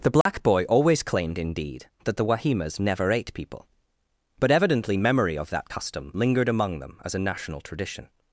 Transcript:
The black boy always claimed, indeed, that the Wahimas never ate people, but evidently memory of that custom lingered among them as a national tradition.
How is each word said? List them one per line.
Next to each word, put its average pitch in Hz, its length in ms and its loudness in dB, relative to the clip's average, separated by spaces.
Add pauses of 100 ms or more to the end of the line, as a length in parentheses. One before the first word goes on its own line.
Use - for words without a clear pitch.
The 131 100 2
black 160 300 2
boy 92 220 4
always 147 400 4
claimed, 85 340 -2
indeed, 80 480 -6 (200)
that 107 120 -2
the 113 80 0
Wahimas 110 540 0
never 95 320 2
ate 117 240 -2
people, - 320 -12 (720)
but 127 100 2
evidently 143 480 2
memory 104 400 2
of 76 140 -6
that 85 180 -6
custom - 480 -10
lingered 123 320 2
among 107 320 0
them 67 240 -16
as - 120 -6
a 98 100 0
national 87 340 -6
tradition. 90 480 -8 (260)